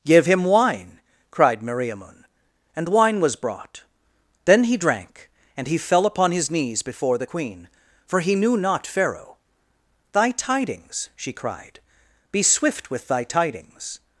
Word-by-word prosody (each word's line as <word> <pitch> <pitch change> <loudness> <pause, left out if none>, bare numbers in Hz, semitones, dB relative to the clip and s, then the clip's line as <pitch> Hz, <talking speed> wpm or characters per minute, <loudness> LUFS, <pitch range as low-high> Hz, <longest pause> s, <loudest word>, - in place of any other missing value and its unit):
"Give 165 +1 +7
him 185 0 +3
wine," 185 - +2 0.3
cried 110 - +3
Meriamun, 115 -4 -7 0.5
and 160 +2 -5
wine 220 +1 +4
was 150 -7 +2
brought. - - -9 0.6
Then 195 +7 +7
he 245 +1 +1
drank, 120 - -3 0.3
and 135 -1 -7
he 165 +3 0
fell 175 +4 +2
upon 185 -3 +2
his 175 -4 -1
knees 135 -10 -2
before 125 -1 -2
the 130 - -7
Queen, 100 - -9 0.4
for 185 +1 0
he 195 +3 +1
knew 225 +5 +2
not 190 -2 -1
Pharaoh. 190 -1 -3 0.8
"Thy 210 +4 +3
tidings!" 265 +11 -4
she - - -8
cried. - - -11 0.5
"Be 200 0 -1
swift 300 - +3
with 125 - -8
thy 125 -3 -1
tidings." 165 +3 -4
170 Hz, 150 wpm, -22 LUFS, 130-205 Hz, 0.8 s, Give